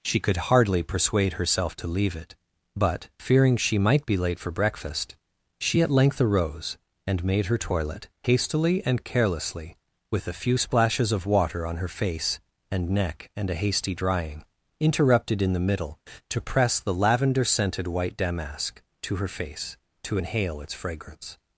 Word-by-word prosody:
She - - +1
could - - 0
hardly 100 -9 +4
persuade 95 +2 +2
herself 90 - +1
to - - -7
leave 95 +1 -1
it, 80 +1 -13 0.4
but, - - -1
fearing 130 -1 +5
she 110 - +2
might 130 +9 +4
be 105 - +1
late 90 -1 -2
for 90 - -6
breakfast, 105 +6 -2 0.4
she 170 - +3
at 165 - +2
length 135 0 +4
arose, 90 - 0 0.3
and 95 -2 -2
made 95 +1 +1
her 120 +2 +2
toilet, 80 -7 -4
hastily 155 +9 +2
and 125 -2 0
carelessly, 85 - -2 0.3
with - - -2
a 90 - -4
few 125 +9 0
splashes 115 -1 +3
of 100 -5 -1
water 85 -5 +1
on 85 0 -5
her 90 +2 -4
face 85 -3 -2 0.3
and 90 -3 -2
neck 95 -5 -2
and 100 -2 -4
a 90 - -2
hasty 95 +1 0
drying, 85 -4 -3 0.4
interrupted 135 -9 +3
in 95 -1 +2
the 90 - -1
middle 90 -4 -2 0.3
to - - -2
press 125 -3 +2
the 95 - -2
lavender 125 +7 +3
scented 95 -5 +1
white 90 +1 -3
damask 85 -7 -4 0.2
to 100 - -4
her 100 +1 -2
face 85 -5 -7 0.3
to 105 - -3
inhale 95 -4 -2
its 75 - -8
fragrance. 85 -4 -10
95 Hz, 165 wpm, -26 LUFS, 85-115 Hz, 0.4 s, fearing